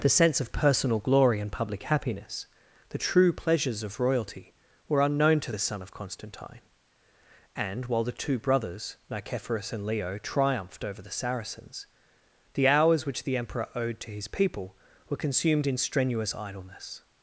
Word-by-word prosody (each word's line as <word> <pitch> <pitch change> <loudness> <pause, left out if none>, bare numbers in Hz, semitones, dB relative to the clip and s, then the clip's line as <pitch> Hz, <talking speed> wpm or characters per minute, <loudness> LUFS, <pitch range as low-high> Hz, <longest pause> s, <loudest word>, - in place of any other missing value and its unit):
The 140 - +4
sense 165 -4 +6
of 125 - -6
personal 135 -5 +3
glory 125 -1 +4
and 105 0 -5
public 105 -4 -5
happiness, 120 -9 -2 0.4
the - - -4
true 180 -1 +6
pleasures 140 -10 0
of 105 +4 -8
royalty, 125 -5 -1 0.3
were 145 -2 +3
unknown 150 +2 +4
to 120 - -6
the 105 -3 -5
son 105 -2 -1
of 95 - -17
Constantine; 100 -3 -11 0.9
and, 105 +5 -4
while 115 -2 +1
the 125 +2 -3
two 135 -2 -2
brothers, 130 -8 -1
Nicephorus 115 -1 -5
and 105 -3 -5
Leo, 105 -3 -3
triumphed 130 -5 -1
over 105 0 -6
the - - -16
Saracens, 125 -4 -5 0.7
the 135 - +3
hours 150 +2 +6
which 140 - -3
the 130 -2 -2
emperor 115 -2 -4
owed 115 -1 -3
to 110 - -9
his 105 0 -6
people 100 - -2 0.3
were - - -4
consumed 150 +1 +3
in 130 -2 0
strenuous 125 -7 0
idleness. 100 -2 -11
120 Hz, 160 wpm, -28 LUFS, 105-140 Hz, 0.9 s, sense